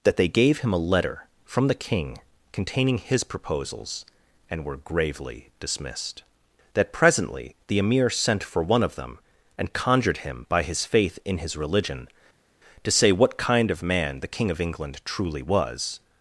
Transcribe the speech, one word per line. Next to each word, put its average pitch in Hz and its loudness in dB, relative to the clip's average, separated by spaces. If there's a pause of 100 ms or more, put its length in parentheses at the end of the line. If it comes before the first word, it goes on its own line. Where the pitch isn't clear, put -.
That 98 4
they 92 4
gave 135 4
him 113 0
a 85 0
letter 87 0 (160)
from 131 0
the 139 2
King - -4 (320)
containing 127 -2
his 123 -2
proposals, - -8 (440)
and 80 -6
were 69 -6
gravely 71 -4
dismissed. - -8 (500)
That 104 2
presently 95 2 (120)
the 101 2
Emir 117 2
sent 104 0
for - -2
one 110 4
of 85 -2
them, 62 -12 (380)
and - -6
conjured 120 2
him, 62 -10
by 87 2
his 78 -4
faith 104 2
in 98 -2
his 82 -6
religion, 76 -2 (760)
to 104 0
say 107 6
what 107 4
kind 117 2
of 87 -4
man 80 0
the - -8
King 110 -2
of 82 -2
England 78 -4
truly 80 -4
was? 65 -2 (200)